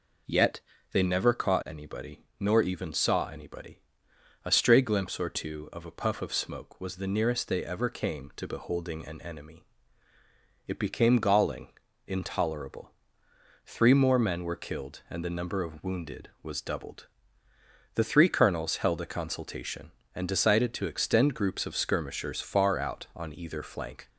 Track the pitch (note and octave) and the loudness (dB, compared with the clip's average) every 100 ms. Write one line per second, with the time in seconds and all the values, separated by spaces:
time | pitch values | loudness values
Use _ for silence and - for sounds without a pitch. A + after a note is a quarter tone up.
0 | _ _ - F2 G2+ - _ _ _ G2+ | _ _ -2 2 2 0 _ _ _ 0
1 | F#2 F#2 A#2 A#2+ - F#2 - D#2 D2 A#1+ | 2 4 2 2 0 0 -2 -10 -10 -10
2 | - - _ _ G2+ A2 F2 F#2 F2+ D#2+ | -10 -14 _ _ 2 4 2 -2 -4 -2
3 | - F#2 D#2 D2+ D2+ C#2 C2+ - _ _ | 0 0 -2 -8 -12 -12 -14 -18 _ _
4 | _ _ _ _ F#2 - - A#2+ B2 G2+ | _ _ _ _ 0 2 8 6 6 0
5 | F#2 - E2+ - D#2 D2+ D2+ E2+ E2+ - | 0 -4 -4 -4 -6 -8 -8 -10 -12 -4
6 | A2 G#2 F2+ - - C#2 - - F#2 F2+ | -4 -2 -4 -4 -4 -8 -10 -10 -10 -6
7 | F#2+ G2+ A2+ B2 - F2+ D2+ F2+ A#2+ - | -2 0 0 0 -2 -2 -2 -4 -4 -2
8 | G2+ D2+ C2+ - - C#2+ - F2 E2+ D#2+ | -4 -4 -10 -10 -8 -6 -4 -4 -2 -6
9 | D#2 D#2+ F2 D2+ D#2 E2 _ _ _ _ | -8 -10 -10 -10 -14 -18 _ _ _ _
10 | _ _ _ _ _ _ - G2 G2+ - | _ _ _ _ _ _ -8 -2 -2 4
11 | A#2 B2 G#2 G2+ F2+ B1+ C2 _ _ _ | 4 6 6 6 4 -2 -12 _ _ _
12 | - F#2+ F2+ - E2+ D#2 C#2 - - _ | -6 -4 -2 0 0 -2 -8 -12 -16 _
13 | _ _ _ _ _ _ - - A#2 C#3 | _ _ _ _ _ _ -20 4 8 8
14 | C3 B2+ G#2+ F2 E2+ F2 - D#2 C#2 - | 6 4 2 0 -4 -6 -4 -6 -6 -12
15 | _ E2+ F2 F2 F2+ G2 E2+ D#2 F#2 F#2 | _ -6 -4 -4 -2 -2 -4 -6 -6 -4
16 | D#2 C2+ D#2 _ D#2 D2+ - D2 - - | -6 -10 -12 _ -8 -8 -6 -6 -6 -16
17 | - _ _ _ _ _ _ _ _ - | -20 _ _ _ _ _ _ _ _ 0
18 | A2 D3 F3+ - A2 F2 D#2+ - G2 E2 | 4 6 6 6 4 4 -4 0 0 0
19 | E2+ F2+ D#2+ - D#2+ B1+ - - - _ | -4 -4 -4 -6 -8 -8 -8 -10 -12 _
20 | _ F2+ F2+ F#2+ A2 G#2+ A#2+ - F#2 - | _ -6 -2 2 4 4 2 -2 -4 -4
21 | - A2+ C#3+ - G2+ - E2+ - - F2+ | 2 4 4 2 -2 -2 -6 -4 0 0
22 | D2 - D2 C#2+ - G2+ G2 D#2 C#2+ A1+ | -2 -6 -6 -6 0 2 4 2 -2 -6
23 | - - E2 D2 E2+ D#2 - - A#1 - | -14 -10 -10 -8 -8 -8 -8 -8 -8 -10
24 | - | -20